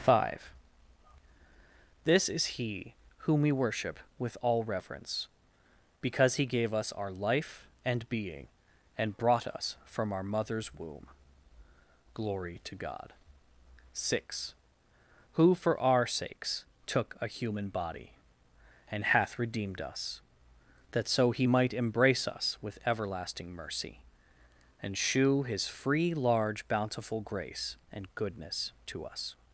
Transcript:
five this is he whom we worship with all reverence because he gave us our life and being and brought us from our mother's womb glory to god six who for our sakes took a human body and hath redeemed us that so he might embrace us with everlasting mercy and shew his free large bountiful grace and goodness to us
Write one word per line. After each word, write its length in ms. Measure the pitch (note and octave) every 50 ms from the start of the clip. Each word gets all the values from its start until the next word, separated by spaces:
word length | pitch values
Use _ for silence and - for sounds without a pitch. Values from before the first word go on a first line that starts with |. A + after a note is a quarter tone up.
five 480 | - - - - - A1 - - - - - - - - _ - - - - _ _ - - - _ - _ _ - - - - - - - - - - - _ _
this 220 | D3+ E3 F#3+ -
is 300 | - G2 D#3+ - - -
he 380 | - A#2+ A2 G2+ F#2 - - - _ - - - _ -
whom 180 | - D#3 D3 D3
we 80 | D3+
worship 480 | C#3+ C3 C3 A2 - - - F2+ - - - _ _
with 180 | - B2+ A#2+ - -
all 240 | - A#2+ A#2 A#2 A2
reverence 640 | A2 G2+ F#2 - - - - - - - - - - _ _ _ _ _ _ _ _ _ _ _ _ _ _
because 360 | - B2 - - C3 B2+ -
he 100 | - C#3+
gave 260 | A#2+ B2 A#2+ A#2 G#2+
us 180 | G#2+ A2 G#2+ - -
our 160 | - G2+ G2
life 560 | F#2 F#2 G2+ G#2+ B2 D3 D#3+ - - - - - _ _ _
and 240 | C3 A#2+ A#2+ A2+ -
being 380 | A#2+ A2+ G#2 F#2 D#2 C#2 C2 - _ _ _ _ _ _ _ _ _
and 220 | - A2+ G#2+ G2+ -
brought 280 | A2+ A#2 A#2+ A#2 -
us 300 | - - - - - - - - -
from 240 | - - A2 G#2 G2
our 100 | F#2+ F#2+
mother's 460 | G2 G#2 A2 G#2+ - - A2 G#2+ - -
womb 340 | - E2+ D#2+ D2 - - - - - - - - - - - - - - - - - _ _ _ _ _ - -
glory 480 | - A2 G#2+ G2 F#2+ F2+ F2 E2+ F2+ -
to 100 | - G2+
god 380 | F#2+ - D#2 - - - - - - - - - - - _ - - - - - - - -
six 600 | - - - - C3 G#2 - - - - - - - _ _ _ _ _ _ _ _ _ _ _ - - - _
who 240 | _ - D#3+ F3+ F3+
for 240 | F3+ - E3+ D#3+ -
our 260 | B2+ C3 B2+ B2 A#2+
sakes 580 | - - - - - - _ - - - - - - _ _ _
took 300 | - - C3 A2 - - -
a 80 | A#2+
human 420 | A2 - - B2 A2+ G#2 G#2 G2+ G2
body 420 | - F#2 F2 E2 E2 - - - - _ _ _ _ _ _ _ _ - - - - - _ -
and 120 | A2 G2+ G#2+
hath 360 | - - A#2+ G2+ - - -
redeemed 420 | A#2+ A#2 A2+ A2+ G#2 G2 F#2 -
us 400 | D#2 C2+ - - - - - - - _ _ _ - - - - _ - _ - - _
that 180 | - A#2+ A2 -
so 220 | - - B2+ B2
he 160 | A2+ - B2+
might 280 | B2 B2+ B2+ B2+ B2
embrace 540 | A2 A#2+ A#2+ A2+ G#2 A2+ B2+ C3+ C3 - -
us 300 | - - - - - - -
with 200 | - - - - -
everlasting 680 | A#2+ A#2 A2+ A2 G2 F#2+ F2+ F2+ - - - F#2 F2 F2+
mercy 460 | E2+ D#2 F2+ - - - - - - - - - _ _ _ _ _ - - _ - - _ _ _
and 140 | - G2+ G2
shew 460 | - - - - C3+ C3+ C#3 C#3 C#3
his 260 | C#3 B2 A2 F#2 - -
free 440 | - - - C3+ C#3+ D#3 E3+ F3
large 540 | E3 D#3 B2+ A#2+ A#2 A2+ A2 G#2+ A2 - -
bountiful 540 | _ A#2 G#2+ G#2+ G#2+ - - G#2+ - A2+ A2
grace 560 | G2+ - G#2 F#2+ D#2 B1+ - - - - - - _ -
and 140 | - G#2 G2 - _
goodness 560 | - A2 G2 - - D#2 - - - - - - - -
to 180 | - - E2+ -
us 320 | - - - - - - _ _ _